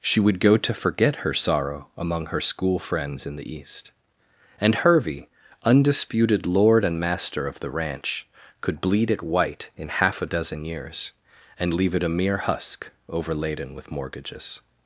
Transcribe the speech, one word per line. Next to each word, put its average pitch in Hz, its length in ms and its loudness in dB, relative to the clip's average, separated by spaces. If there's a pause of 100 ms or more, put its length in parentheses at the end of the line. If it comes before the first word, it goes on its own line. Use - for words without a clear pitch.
She - 180 2
would 101 200 4
go 104 180 8
to 113 160 -2
forget 117 440 0
her - 160 -2
sorrow 73 600 -2
among 82 320 -4
her 78 140 -4
school 92 380 0
friends 71 480 -4
in 73 80 -8
the 73 180 -10
East. - 380 -10 (680)
And 110 160 4
Hervey, 113 540 2 (340)
undisputed 117 840 4
lord 104 360 6
and 85 160 0
master 85 480 -2
of 69 120 -10
the 71 100 -6
ranch, 73 580 -6 (340)
could 80 200 -4
bleed 107 300 2
it 104 100 0
white 82 540 -2
in 78 140 -10
half - 320 0
a 85 60 -2
dozen 80 380 -2
years 78 460 -6 (480)
and 87 140 0
leave 90 200 0
it 87 100 0
a 85 60 0
mere 92 280 0
husk, - 520 -4 (180)
overladen 78 680 -4
with - 160 -14
mortgages. 69 680 -10 (240)